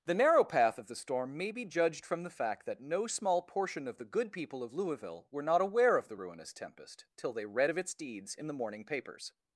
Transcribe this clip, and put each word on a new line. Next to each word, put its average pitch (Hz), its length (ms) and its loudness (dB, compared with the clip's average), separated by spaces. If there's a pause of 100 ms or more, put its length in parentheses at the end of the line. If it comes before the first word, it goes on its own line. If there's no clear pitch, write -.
The 175 100 2
narrow 277 280 8
path 117 360 4
of 110 80 -16
the 120 80 -10
storm 131 420 -4
may 190 140 -4
be 240 120 -8
judged 165 440 0
from 175 160 -2
the 175 80 -8
fact 110 340 -4
that 107 160 -6
no 165 240 -2
small 185 380 0
portion 180 440 -4
of 117 120 -8
the 120 60 -8
good 208 260 -2
people 139 320 -6
of 117 100 -8
Louisville 117 560 -4
were 143 140 -6
not 165 180 4
aware 214 340 4
of 131 120 0
the 107 100 -12
ruinous 87 380 -12
tempest - 520 -14 (120)
till 135 160 -4
they 110 120 -4
read 120 240 4
of 160 120 0
its 185 160 -6
deeds 107 400 -10
in - 100 -10
the 151 80 -6
morning 107 320 -6
papers. - 480 -8 (220)